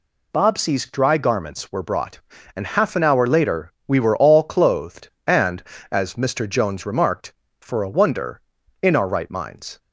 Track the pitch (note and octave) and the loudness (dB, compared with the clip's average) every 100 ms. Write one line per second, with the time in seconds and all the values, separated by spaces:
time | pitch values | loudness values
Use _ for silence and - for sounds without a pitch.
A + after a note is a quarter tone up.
0 | _ _ _ D3+ G3+ G#3+ - C3+ - - | _ _ _ 2 2 0 -2 -2 -4 0
1 | C3+ D#3 B2 G#2+ D#2 - - F#2+ E2+ F#2 | 2 2 0 -2 -6 -12 -10 -8 -4 -4
2 | B1+ - _ - - - G2 - G#3+ F3+ | -4 -12 _ -20 -14 -10 -4 -2 0 0
3 | D#3 C3 B2 D#3+ B2 E2 D#2 _ - C3+ | 2 2 4 2 2 -2 -8 _ -2 2
4 | A2+ G#2+ D3 D#3 D#3 - D3+ E2+ E2 - | 2 4 6 6 4 2 2 2 -6 -16
5 | - _ - F3 F#2 F2+ - - - G2 | -20 _ 0 2 0 -4 -14 -20 -4 -4
6 | F#2+ - B2+ - G#2+ B2 G#2 G2 G#2 A#2+ | -2 -4 -4 -4 -4 0 -2 -4 -6 -2
7 | D3 F2+ - _ _ _ - A#2 G2 C3 | 0 -2 -10 _ _ _ -6 -4 -2 2
8 | G3+ G#2+ B1+ - _ _ _ _ F#3 D3 | 0 0 -8 -12 _ _ _ _ 0 2
9 | F#2+ F#2 E2 F#2 B1+ G1+ - - _ | 0 -2 -4 -8 -10 -14 -18 -18 _